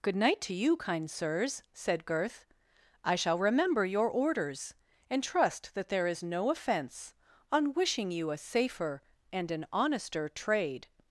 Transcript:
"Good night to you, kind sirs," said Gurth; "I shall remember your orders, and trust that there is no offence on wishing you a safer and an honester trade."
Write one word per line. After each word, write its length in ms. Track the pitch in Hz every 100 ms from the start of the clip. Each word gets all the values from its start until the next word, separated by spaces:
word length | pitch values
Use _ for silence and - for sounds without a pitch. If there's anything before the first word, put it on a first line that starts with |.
"Good 120 | 202
night 260 | 190 226 392
to 120 | -
you, 220 | 180 262 330
kind 340 | - 165 160
sirs," 500 | - 160 165 254 - _
said 320 | - - 170
Gurth; 420 | - 160 208 - _ _ _ _ _ _
"I 120 | -
shall 220 | 175 180 170
remember 480 | 202 254 359 254
your 240 | 185 202 226
orders, 640 | 240 294 285 147 135 - - _ _ _
and 120 | 262
trust 520 | - 359 233 - -
that 140 | 196 185
there 180 | 190 175
is 160 | 170
no 260 | 175 175 220
offence 640 | 330 - 190 127 - - _ _ - _
on 220 | 294 294
wishing 360 | 277 359 - 196
you 220 | 170 160
a 60 | 147
safer 640 | - 233 254 - 160 139 _ _ _
and 200 | 190 170
an 160 | 160 151
honester 560 | 190 285 262 - 160 151
trade." 600 | - - 214 160 127 - _ _